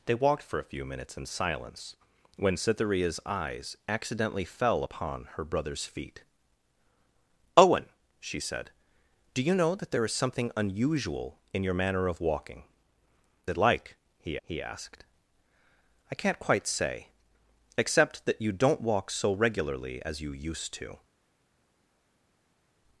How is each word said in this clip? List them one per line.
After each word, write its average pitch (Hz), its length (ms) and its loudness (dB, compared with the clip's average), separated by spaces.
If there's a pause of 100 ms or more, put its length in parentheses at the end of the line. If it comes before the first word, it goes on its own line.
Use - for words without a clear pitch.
They 120 100 2
walked 143 280 2
for - 160 -6
a 71 100 -10
few 67 160 -8
minutes 65 320 -10
in 67 80 -10
silence, 69 680 -6 (420)
when 92 200 2
Cytherea's 98 680 0
eyes 71 520 -6 (100)
accidentally 107 580 -2
fell 101 380 0
upon 69 540 -6
her 80 100 -6
brother's 73 420 -4
feet. - 360 -12 (1300)
'Owen,' 165 340 8 (300)
she - 200 -8
said, - 300 -6 (640)
'do 127 80 -2
you 175 120 4
know 175 200 4
that 180 160 -10
there 117 140 2
is 107 80 0
something 123 440 -2
unusual 101 840 0 (140)
in 95 120 0
your 92 100 2
manner 92 320 2
of 87 140 -2
walking?' 78 440 -2 (840)
'It 85 100 -2
like?' 92 380 2 (220)
he 73 240 -8
he 73 200 -6
asked. - 440 -12 (1040)
'I 127 60 -6
can't - 240 0
quite - 280 2
say, 64 420 -2 (680)
except - 500 2
that - 140 0
you 107 120 0
don't 131 280 4
walk 107 300 0
so 104 220 2
regularly 73 680 0
as 76 180 -8
you 76 100 -6
used 69 440 -6
to. 52 240 -10 (2000)